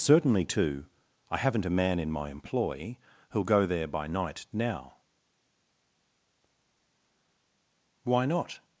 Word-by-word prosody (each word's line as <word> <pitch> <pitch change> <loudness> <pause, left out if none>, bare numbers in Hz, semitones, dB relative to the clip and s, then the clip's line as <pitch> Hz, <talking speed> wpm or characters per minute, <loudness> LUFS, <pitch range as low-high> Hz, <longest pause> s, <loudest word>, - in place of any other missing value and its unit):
Certainly, 140 - +6
too, 70 -2 0 0.4
I - - -1
haven't 120 -5 +2
a 90 - -2
man 90 0 +2
in 80 -1 -2
my 75 -2 -4
employ 75 - -4 0.3
who'll 105 - 0
go 100 +1 +5
there 85 -3 -1
by 75 0 -4
night 85 -1 -4
now.'' 115 0 -3 3.1
Why 125 +1 +3
not 165 +5 -2
95 Hz, 115 wpm, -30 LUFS, 80-120 Hz, 3.1 s, Certainly